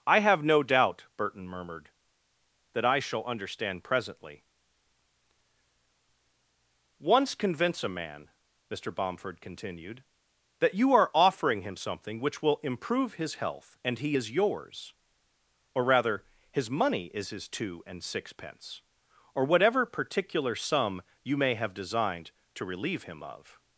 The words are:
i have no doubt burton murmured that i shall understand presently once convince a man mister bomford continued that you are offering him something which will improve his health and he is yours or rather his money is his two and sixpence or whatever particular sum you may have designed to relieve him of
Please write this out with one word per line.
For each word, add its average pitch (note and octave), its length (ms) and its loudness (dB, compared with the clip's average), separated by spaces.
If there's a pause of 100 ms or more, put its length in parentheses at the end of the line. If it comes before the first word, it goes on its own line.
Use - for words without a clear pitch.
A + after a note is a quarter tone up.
i F3+ 120 6
have G3 240 4
no D3+ 200 6
doubt B2 420 2 (100)
burton G2+ 320 -4
murmured F2 440 -12 (800)
that A2+ 100 -2
i B2+ 140 4
shall A#2+ 280 -4
understand G2 580 -6
presently G2+ 600 -4 (2500)
once A#3+ 380 4
convince F3 480 0
a A2 60 -2
man D#2 420 -8 (360)
mister - 220 -8
bomford F2+ 520 -4
continued F#2+ 600 -12 (540)
that - 160 4
you B3 200 4
are G#3 200 6
offering D#3 480 4
him F#2+ 160 -8
something G#2+ 420 -6
which C#3 220 -2
will D3 220 4
improve A3 520 -2
his D#3+ 200 -4
health - 480 -6
and B2 160 -2
he D3 180 0
is A#2 160 0
yours B2+ 600 -4 (840)
or B2+ 80 2
rather A#2+ 420 4 (280)
his A#2 180 -2
money D#3 420 0
is G#2 180 -6
his G2 180 -12
two F2+ 360 -8
and F2+ 200 -12
sixpence - 800 -12 (520)
or C3+ 100 2
whatever G#3 400 4
particular C#3+ 680 -2
sum G#2 480 0 (200)
you C#3 140 -2
may C3+ 180 2
have G#2 200 -4
designed F#2+ 560 -4 (240)
to - 100 -8
relieve G#2+ 400 -6
him D#2 180 -14
of - 380 -16 (180)